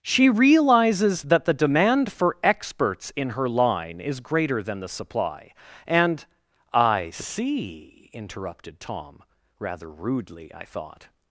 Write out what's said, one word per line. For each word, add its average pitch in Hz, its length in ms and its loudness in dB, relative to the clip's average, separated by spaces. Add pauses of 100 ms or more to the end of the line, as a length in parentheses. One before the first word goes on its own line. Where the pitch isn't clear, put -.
She 262 280 4
realizes 233 920 4
that 156 220 4
the 165 80 2
demand 185 580 2
for 175 320 0
experts - 720 -2
in 135 160 -4
her 127 160 -4
line 98 540 0
is 131 180 -6
greater 139 440 -2
than 98 160 -6
the 92 80 -8
supply, 90 680 -8 (320)
and" 170 400 0 (480)
"I 107 380 2
see," 156 1000 -8
interrupted 95 640 -12
Tom, 76 440 -12 (360)
rather 87 300 -8
rudely, 85 640 -6
I 85 120 -14
thought. - 440 -14 (220)